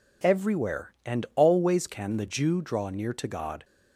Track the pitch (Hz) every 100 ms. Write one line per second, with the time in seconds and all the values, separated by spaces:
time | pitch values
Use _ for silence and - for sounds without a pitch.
0 | _ _ 180 190 202 196 104 73 - _
1 | - 120 110 - 156 180 175 180 - -
2 | 101 110 104 - 147 180 156 110 98 95
3 | 110 120 - 95 78 76 - _ _